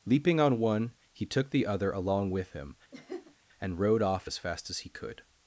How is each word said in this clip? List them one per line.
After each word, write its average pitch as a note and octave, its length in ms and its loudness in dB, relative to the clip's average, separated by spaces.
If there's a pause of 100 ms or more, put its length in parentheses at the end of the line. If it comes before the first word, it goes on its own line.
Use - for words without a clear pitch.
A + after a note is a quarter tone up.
Leaping D3 340 4
on C#3 180 6
one, A2+ 360 0 (200)
he - 140 -6
took C3+ 240 0
the C3+ 160 2
other G2+ 240 0
along G2 400 0
with F#2 220 -4
him, C#2+ 220 -12 (840)
and F2+ 180 -4
rode G#2+ 220 4
off F#2+ 280 0
as - 100 -8
fast - 340 -6
as - 80 -6
he - 100 -12
could. - 340 -12 (240)